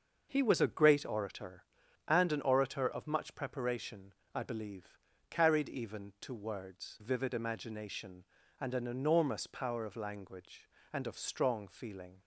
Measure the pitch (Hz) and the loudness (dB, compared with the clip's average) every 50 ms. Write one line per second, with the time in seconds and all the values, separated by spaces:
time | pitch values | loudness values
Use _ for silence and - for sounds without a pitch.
0 | _ _ _ _ _ _ - 269 269 226 185 - 160 117 - - 151 151 147 147 | _ _ _ _ _ _ 0 2 4 4 6 6 4 2 6 8 8 8 8 8
1 | - - 113 107 101 92 - - 113 92 90 87 _ _ _ _ _ _ _ _ | 4 -2 -2 -2 -2 -2 -6 -8 -10 -10 -10 -14 _ _ _ _ _ _ _ _
2 | _ - 151 175 180 175 151 147 - 135 131 135 131 - - 143 131 127 - 123 | _ 4 4 4 6 4 0 0 4 4 6 4 4 2 0 -2 -2 0 -2 -4
3 | - 151 151 - - - _ - 143 123 - 139 123 123 123 113 - - 117 98 | -4 -2 -2 -2 -4 -6 _ -8 -8 -8 -6 -4 -2 -2 -2 -2 -6 -12 -12 -14
4 | 95 98 - _ _ _ _ 127 113 - 120 110 110 104 98 92 - - - _ | -16 -20 -20 _ _ _ _ -6 -4 -4 -4 -6 -4 -6 -8 -12 -14 -18 -20 _
5 | _ _ _ _ _ _ - - 170 160 156 151 147 147 - 131 117 101 110 104 | _ _ _ _ _ _ 2 4 4 6 6 4 0 -2 -4 -6 -6 -6 -8 -10
6 | 101 101 _ _ - - 127 107 101 110 107 98 95 95 92 _ - - - - | -10 -12 _ _ -10 -10 -8 -6 -4 -6 -6 -6 -8 -10 -14 _ -16 -16 -16 -16
7 | 101 110 127 117 135 123 127 113 117 117 113 110 - 117 110 107 107 101 - - | -4 -2 -2 -2 0 -4 -2 -2 -2 -4 -4 -4 -6 -8 -8 -8 -8 -8 -8 -10
8 | - 98 92 90 92 _ _ _ _ _ _ _ 143 127 123 127 120 120 120 131 | -10 -12 -16 -18 -20 _ _ _ _ _ _ _ -6 -2 -2 -2 -2 -2 -4 0
9 | 135 151 165 170 156 139 110 98 - - - - 135 123 120 117 110 104 98 120 | 2 4 4 4 4 2 0 -4 -6 -10 -8 -6 -4 -4 -2 -4 -6 -6 -6 -6
10 | 104 104 104 101 98 - 95 92 - - - - - _ _ _ _ _ - 143 | -6 -6 -6 -8 -12 -12 -12 -14 -14 -14 -20 -20 -20 _ _ _ _ _ -8 -6
11 | 131 120 - - - - - - 151 131 120 110 101 95 - - 135 110 101 95 | -6 -6 -8 -6 -10 -10 -2 0 2 2 2 0 -6 -12 -12 -10 -10 -8 -8 -10
12 | 90 90 92 95 _ | -12 -14 -16 -20 _